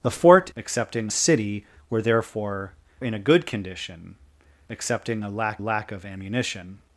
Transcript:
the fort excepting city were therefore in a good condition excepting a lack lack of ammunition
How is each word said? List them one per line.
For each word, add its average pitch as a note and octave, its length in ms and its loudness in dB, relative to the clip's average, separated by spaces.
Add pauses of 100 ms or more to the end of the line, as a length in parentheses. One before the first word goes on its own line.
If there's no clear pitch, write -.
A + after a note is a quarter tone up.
the B2 80 2
fort F3+ 440 8
excepting A2+ 560 -4
city G#2 540 0 (240)
were A2 120 0
therefore G#2 720 -2 (240)
in A#2 160 -4
a G#2+ 40 -6
good D3 280 4
condition F2+ 680 -10 (540)
excepting A2+ 540 -4
a G#2 60 -6
lack G#2 340 -4
lack G#2+ 340 -4
of F#2+ 140 -12
ammunition G2 760 -6 (180)